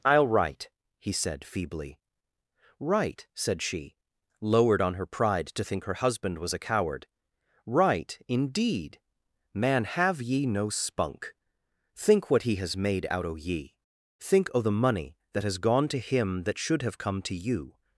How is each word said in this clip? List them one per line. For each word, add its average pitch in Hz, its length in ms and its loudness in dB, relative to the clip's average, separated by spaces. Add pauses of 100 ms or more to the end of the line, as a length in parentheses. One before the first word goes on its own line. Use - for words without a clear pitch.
"I'll 143 240 6
write," 92 420 2 (280)
he - 140 -4
said 76 340 -4
feebly. 78 540 -8 (800)
"Write!" 156 540 -2
said 92 280 -2
she, - 360 -8 (420)
lowered 110 400 6
on 90 140 2
her 92 120 -4
pride 98 420 0
to - 160 -6
think 95 200 -4
her 95 160 -6
husband 107 380 -2
was 85 160 -4
a 87 40 -6
coward. 87 480 -2 (600)
"Write, 131 600 0
indeed! 135 760 -2 (500)
Man, 123 320 0
have 175 380 0
ye 135 240 0
no 104 240 0
spunk? - 640 -6 (600)
Think - 360 2
what 123 140 4
he 113 120 0
has 95 220 -4
made 95 320 0
out 90 160 -2
o' 82 100 -4
ye! 78 400 -6 (440)
Think 190 340 2
o' 123 80 2
the 107 100 2
money 104 460 0 (160)
that 101 100 -2
has 95 160 -2
gone 120 300 2
to 143 100 -4
him 98 460 -2
that 104 140 -2
should 156 240 -2
have 117 140 -4
come 98 260 -4
to 101 120 -6
you! 87 420 -4 (200)